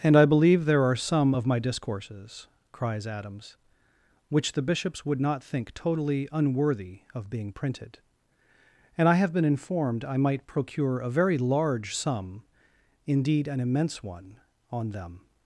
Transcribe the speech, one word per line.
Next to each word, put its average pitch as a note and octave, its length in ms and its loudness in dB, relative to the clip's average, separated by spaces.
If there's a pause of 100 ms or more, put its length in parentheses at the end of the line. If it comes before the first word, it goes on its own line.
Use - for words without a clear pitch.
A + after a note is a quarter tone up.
"And D3+ 140 8
I D3+ 80 10
believe D#3+ 400 6
there D3 180 4
are B2+ 120 2
some C#3 400 2
of B2 120 -2
my B2+ 140 2
discourses," A2 880 -8 (240)
cries A2 340 -6
Adams, G#2 520 -12 (720)
"which D3 240 0
the D3+ 80 -2
bishops E3+ 440 -4
would C#3+ 160 -2
not C#3+ 240 -2
think B2 300 -6
totally D3 580 -2
unworthy C3+ 720 -2 (140)
of G#2 160 -10
being G#2+ 200 -6
printed; B2 460 -8 (1000)
and E3+ 140 4
I E3+ 60 6
have F3+ 180 2
been E3+ 120 2
informed C#3+ 600 -2
I C3+ 120 -4
might C#3 280 0
procure C3 540 -2
a A#2+ 100 -6
very E3 300 2
large B2 560 0
sum G2+ 480 -6 (640)
(indeed C#3+ 400 0
an C#3 120 -4
immense C3 440 -2
one) F#2+ 360 -14 (320)
on A2+ 200 -4
them." F2 300 -10 (240)